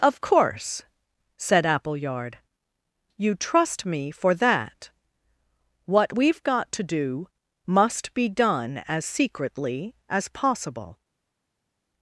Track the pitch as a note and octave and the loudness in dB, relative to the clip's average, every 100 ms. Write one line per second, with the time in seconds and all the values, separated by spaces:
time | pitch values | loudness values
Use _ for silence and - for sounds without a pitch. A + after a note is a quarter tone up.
0 | C#4+ - - F4 E3 - - - _ _ | 2 2 4 4 4 -2 -10 -10 _ _
1 | _ _ _ _ - F#3 D#3+ D3 D3+ D3 | _ _ _ _ 2 2 4 -2 -2 -6
2 | C#3 B2+ A#2+ - _ _ _ _ _ _ | -6 -6 -8 -14 _ _ _ _ _ _
3 | _ - G#3 G3 - E4+ E4 - F#3 D#3 | _ -4 -2 -2 2 2 2 -2 -4 -4
4 | C#3+ - F#3 F3+ B3 F3+ G#2+ _ - _ | -6 -2 0 4 4 2 -2 _ -20 _
5 | _ _ _ _ _ _ _ _ - G3+ | _ _ _ _ _ _ _ _ 2 2
6 | G#3 A3+ D4 D#4+ - B3 - - F3+ D#3+ | 2 2 2 2 -2 -2 -2 -8 -4 -2
7 | C#3 B2+ F#3 _ _ _ - F#3+ A3 - | -2 -4 -8 _ _ _ 0 4 4 0
8 | - - A#3+ G3 A3+ D3 A#2 C#3 - D#3+ | -6 -2 -2 2 2 2 -2 -8 -4 -4
9 | - - C#4 - C#3 - C#3 B2+ G3+ _ | -4 -2 -2 -2 -6 -4 -6 -6 -8 _
10 | _ G3 - - C4+ A#3+ - A#2 F2+ - | _ -4 -4 -2 -2 -2 -6 -10 -14 -18
11 | _ _ _ _ _ _ _ _ _ _ | _ _ _ _ _ _ _ _ _ _